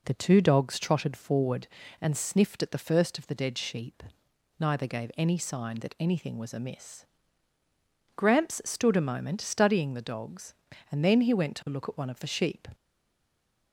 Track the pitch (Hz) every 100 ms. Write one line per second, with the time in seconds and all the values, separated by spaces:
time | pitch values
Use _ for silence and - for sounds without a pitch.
0 | - 127 - 196 175 139 131 - - 151
1 | 151 131 - 139 131 123 - - - -
2 | 160 143 - 190 214 - - - - 165
3 | 170 - - 143 131 120 - 120 117 _
4 | - _ _ _ _ _ 160 139 127 120
5 | 117 - 165 175 - 131 117 113 - -
6 | 165 175 135 117 113 117 127 123 - -
7 | _ _ _ _ _ _ _ _ _ _
8 | _ - 202 254 330 - - - 240 190
9 | 139 123 127 190 - - 208 202 139 120
10 | 117 113 113 175 - _ _ - _ 147
11 | 170 233 240 220 147 - - 139 - -
12 | 131 123 143 - 175 - - - _ _
13 | _ _ _ _ _ _ _